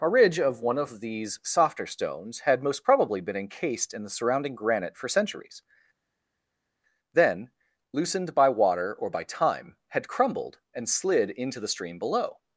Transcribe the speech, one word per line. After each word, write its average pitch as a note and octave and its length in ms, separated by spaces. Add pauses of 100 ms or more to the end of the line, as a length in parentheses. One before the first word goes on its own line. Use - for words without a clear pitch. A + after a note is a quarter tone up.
A D#3+ 60
ridge F#3+ 300
of C3 220
one A#2+ 180
of B2 200
these A2 440
softer D#3 420
stones F2 540
had C3 240
most C#3+ 200
probably B3 380
been G#2+ 140
encased A#2 580
in A2 100
the G#2 60
surrounding C3 460
granite G#2 420
for C3 100
centuries; - 540 (1500)
then, B2 340 (440)
loosened F3 420
by C3+ 160
water G2 460
or G2+ 120
by E2+ 140
time, - 640
had - 200
crumbled - 520 (160)
and A#2 120
slid B2+ 440
into B2 280
the G#2 100
stream F2 300
below. D3 420 (160)